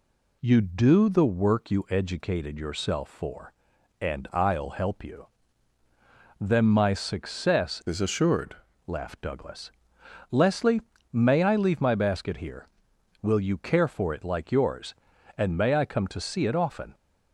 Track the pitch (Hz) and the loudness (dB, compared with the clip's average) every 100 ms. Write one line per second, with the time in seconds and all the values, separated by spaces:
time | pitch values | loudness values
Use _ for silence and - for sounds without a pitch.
0 | _ _ _ _ 120 120 98 90 120 185 | _ _ _ _ 4 4 4 2 6 6
1 | 220 185 143 90 101 117 - 98 - 95 | 6 4 2 2 2 2 0 -2 0 -2
2 | 92 90 - 90 73 76 76 73 - 78 | -2 -4 -4 -4 -4 -8 -8 -6 -4 -4
3 | 69 - 76 64 - _ _ _ _ _ | -6 -8 -8 -8 -18 _ _ _ _ _
4 | 87 71 67 85 95 85 71 - 95 - | -4 -4 -4 0 0 0 -6 -4 -4 -4
5 | 101 87 - _ _ _ _ _ _ _ | -12 -16 -20 _ _ _ _ _ _ _
6 | _ _ - _ 101 117 110 104 101 98 | _ _ -20 _ 0 4 6 6 4 0
7 | - 95 - - 180 160 85 - - 85 | -4 -8 -8 -4 0 0 0 -6 -8 -4
8 | 95 - 170 110 - - _ _ - 82 | -4 0 0 0 -4 -16 _ _ -8 -8
9 | - - 76 67 - - - _ _ _ | -8 -10 -10 -10 -14 -16 -18 _ _ _
10 | - - - 123 185 - 233 226 - _ | -20 -20 -6 0 2 2 0 0 -4 _
11 | _ 117 120 147 190 214 190 165 131 110 | _ 2 4 4 2 2 0 0 0 2
12 | 101 92 - 87 76 64 - _ _ _ | 0 -2 -6 -8 -10 -14 -20 _ _ _
13 | _ _ 104 107 98 98 - 165 165 - | _ _ 0 0 0 -4 0 0 0 -2
14 | 90 73 87 87 - 131 113 65 - _ | -4 -4 -4 -6 0 0 0 -4 -14 _
15 | _ _ - - 101 82 110 147 139 - | _ _ -20 -4 -2 0 2 0 0 -2
16 | 98 95 - 196 113 156 170 - - - | -4 -6 -8 -2 -2 0 -4 -6 -14 -16
17 | _ _ _ | _ _ _